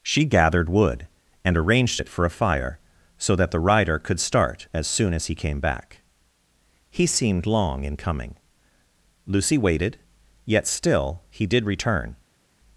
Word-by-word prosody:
She 145 Hz, +2 st, +2 dB
gathered 85 Hz, -, +4 dB
wood, 95 Hz, -, +2 dB, 0.4 s
and 90 Hz, -2 st, +2 dB
arranged 115 Hz, +8 st, +3 dB
it -, -, -7 dB
for 85 Hz, -, -1 dB
a -, -, +1 dB
fire, 65 Hz, -6 st, -2 dB, 0.4 s
so -, -, +1 dB
that -, -, +1 dB
the 85 Hz, -, -1 dB
rider 95 Hz, -3 st, +3 dB
could -, -, -4 dB
start -, -, 0 dB
as 80 Hz, -2 st, -3 dB
soon 95 Hz, +4 st, +1 dB
as 80 Hz, 0 st, -3 dB
he 80 Hz, -, -5 dB
came 75 Hz, -2 st, -5 dB
back. -, -, -5 dB, 0.9 s
He 175 Hz, -, +1 dB
seemed 105 Hz, -, +1 dB
long 95 Hz, -11 st, -1 dB
in 75 Hz, +1 st, -7 dB
coming. 75 Hz, -9 st, -6 dB, 0.9 s
Lucy 100 Hz, +10 st, +2 dB
waited, 90 Hz, -, 0 dB, 0.5 s
yet -, -, +1 dB
still 70 Hz, +6 st, 0 dB
he 110 Hz, -, -4 dB
did 120 Hz, +1 st, +2 dB
return. 100 Hz, -2 st, -2 dB
90 Hz, 155 wpm, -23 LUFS, 80-105 Hz, 0.9 s, gathered